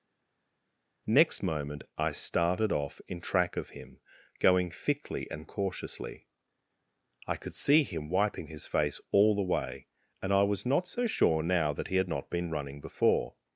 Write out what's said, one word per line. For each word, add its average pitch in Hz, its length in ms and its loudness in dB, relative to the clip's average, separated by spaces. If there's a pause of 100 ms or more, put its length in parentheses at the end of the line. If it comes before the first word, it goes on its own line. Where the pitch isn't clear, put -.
(1040)
Next 127 360 4
moment 73 420 -2 (140)
I 78 140 0
started 90 600 0
off 71 360 -2
in 87 120 -6
track 90 380 0
of 80 120 -6
him, 65 300 -14 (380)
going 92 320 4
thickly - 600 -4
and 78 160 -8
cautiously; - 840 -6 (1000)
I 87 100 -2
could - 180 -10
see 151 280 2
him 80 260 -4
wiping 92 380 0
his 76 200 -10
face 76 340 0 (120)
all 107 220 6
the 101 80 -2
way, 69 440 -2 (360)
and 95 100 0
I 98 100 6
was 101 220 0
not 139 220 0
so 247 200 -2
sure 82 360 2
now 82 320 2
that 73 140 -6
he 95 80 0
had 92 140 0
not 73 220 -4
been 87 220 -2
running 71 280 -4
before. 76 540 0 (220)